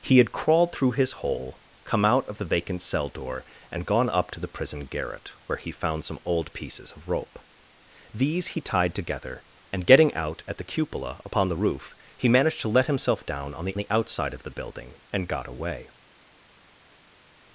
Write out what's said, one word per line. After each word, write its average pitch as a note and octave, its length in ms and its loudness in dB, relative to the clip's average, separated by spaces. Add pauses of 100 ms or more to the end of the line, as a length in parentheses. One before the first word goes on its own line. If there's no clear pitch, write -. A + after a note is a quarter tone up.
He B2+ 160 6
had A#2+ 140 8
crawled E3+ 420 2
through B2 180 0
his B2+ 220 0
hole, B1+ 460 -4 (240)
come G#2+ 200 2
out A#2 240 4
of G#2 120 -10
the G2 60 -2
vacant F2 360 -2
cell - 260 -2
door, C2 380 -8 (260)
and F2 140 -4
gone A2+ 240 2
up - 220 0
to - 80 -12
the E2+ 80 -4
prison D2 340 -6
garret, C2+ 520 -8 (120)
where - 140 -2
he E2 120 -6
found D#2+ 340 -2
some - 200 -6
old E2 280 0
pieces - 420 -10
of D#2 120 -14
rope. F2 320 -4 (760)
These D3+ 340 0
he - 140 -4
tied F2+ 340 0
together, C#2 480 -6 (280)
and F2+ 140 -2
getting C#3+ 300 8
out D#2+ 320 -4
at E2+ 100 -6
the - 60 -8
cupola C2+ 600 -6
upon G2 240 2
the F2 100 0
roof, E2+ 380 0 (220)
he - 100 0
managed C3 340 4
to A2 80 0
let B2 180 4
himself B2+ 380 0
down C#2+ 280 -4
on E2 120 -8
the F#2+ 120 -2
the G2+ 120 -4
outside G2+ 440 0
of D2+ 100 -14
the - 80 -10
building B1 440 -10 (160)
and F#2 180 -2
got C#2 180 -4
away. D2 440 -8 (1600)